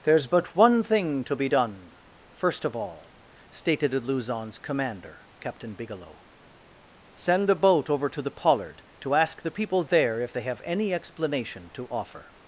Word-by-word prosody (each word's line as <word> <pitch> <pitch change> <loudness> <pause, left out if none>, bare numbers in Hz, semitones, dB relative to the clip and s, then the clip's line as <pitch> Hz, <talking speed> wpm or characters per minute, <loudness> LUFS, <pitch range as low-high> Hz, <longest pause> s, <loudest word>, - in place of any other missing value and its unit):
"There's 155 -2 +5
but 175 +5 0
one 230 +4 +7
thing 185 - 0
to 140 - -2
be 135 0 -1
done, 100 -10 -1 0.4
first - - 0
of - - -3
all," - - -9 0.4
stated 150 -4 0
the 135 - 0
"Luzon's" 120 -4 -3
commander, 130 -10 -6 0.2
Captain 110 -3 -10
Bigelow. 95 -9 -13 0.9
"Send 190 +3 +3
a 195 - +4
boat 180 -7 +4
over 145 -1 0
to 145 -1 -5
the 140 - -4
'Pollard' - - 0 0.2
to 140 +1 -2
ask 160 - +4
the 165 - -4
people 195 -4 -1
there 115 -6 +2
if 120 0 -5
they 125 - -5
have 125 -4 -6
any 190 +2 -2
explanation 140 - -3
to 125 -1 -11
offer." - - -9
140 Hz, 170 wpm, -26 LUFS, 120-175 Hz, 0.9 s, one